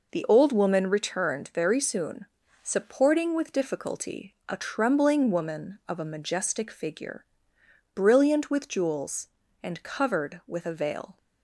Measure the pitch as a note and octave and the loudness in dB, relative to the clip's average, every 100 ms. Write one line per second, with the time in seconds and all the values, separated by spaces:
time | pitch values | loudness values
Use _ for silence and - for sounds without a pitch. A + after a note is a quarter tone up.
0 | _ F3 - G#3+ D4 A3 G3 F#3+ F#3+ G3+ | _ -4 6 8 8 4 4 2 2 -2
1 | - F#3 E3+ C3+ C#3+ - E3+ B3+ C#4 G3+ | -2 -2 -2 -2 -6 -2 0 2 0 -4
2 | D#3 - - _ _ _ - - - - | -6 -8 -18 _ _ _ -4 -4 -6 2
3 | C4+ D#4 E4+ D#4+ D#4+ C4+ C4+ - - - | 4 4 0 -2 -2 -2 -2 -6 -6 -8
4 | - - G3 _ - - - - A3+ C#4+ | -8 -10 -14 _ -12 -8 -8 -2 2 4
5 | C#4+ D4 B3+ F3 D#3+ D#3 D#3 G3+ - F3 | 4 4 2 0 -2 -8 -12 -16 -10 -8
6 | D#3 D#3 D3+ F3 - - A3 - D#3+ D#3 | -8 -8 -4 -4 -4 -6 -8 -8 -10 -8
7 | - - _ _ _ _ _ _ _ - | -12 -12 _ _ _ _ _ _ _ 2
8 | G3 B3+ C#4+ D4+ D4 C#4+ C#4 G3 E3 D3+ | 6 6 6 2 0 -2 -2 -2 -2 -2
9 | C#3 - - _ _ _ - E3 - - | -6 -10 -12 _ _ _ -10 -10 -12 -2
10 | C4+ F3+ C#3+ F3 - E3+ E3+ D#3+ D3 G#2+ | 0 0 -4 -10 -10 -8 -8 -4 -4 -4
11 | - - _ _ | -12 -20 _ _